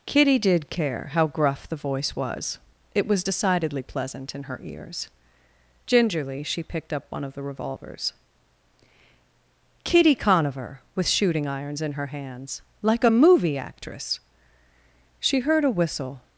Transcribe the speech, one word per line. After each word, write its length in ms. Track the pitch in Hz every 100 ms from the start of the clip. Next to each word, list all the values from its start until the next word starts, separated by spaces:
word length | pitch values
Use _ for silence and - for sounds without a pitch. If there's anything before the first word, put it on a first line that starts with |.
Kitty 340 | - 285 285 262
did 300 | 202 175 147
care 420 | - 147 120 -
how 140 | 165 160
gruff 400 | 156 147 139 -
the 80 |
voice 400 | 147 143 135 -
was; 440 | - 127 - - - _ _ _
it 140 | 208 196
was 160 | 202
decidedly 600 | 196 - 196 180 160 143
pleasant 520 | 131 139 131 - 135
in 100 | 143
her 160 | 131 127
ears. 440 | 170 147 - 170 - _ _ _ _ _ _ _ -
Gingerly 580 | 240 233 170 135 135
she 180 | 151 -
picked 300 | 160 165 _
up 120 | 143 -
one 140 | -
of 100 | 139
the 80 | 139
revolvers. 720 | 139 139 135 135 - - - _ _ _ _ _ _ _ _ _ _ _ _ _ _ _ _ _
Kitty 300 | - 339 320
Conover 680 | 277 214 180 147 135 113 131 _ -
with 120 | 175
shooting 400 | - 190 156 147
irons 340 | 139 143 147
in 100 | 151
her 160 | 143 139
hands, 540 | 143 135 127 135 - _ _
like 220 | 208 226
a 60 | 240
movie 500 | 226 320 349 175 139
actress! 640 | - - - - - - _ _ _ _ _ _ _ _ _ _
She 200 | - 269
heard 240 | 247 320
a 60 | 285
whistle. 520 | 180 165 - 131 139 _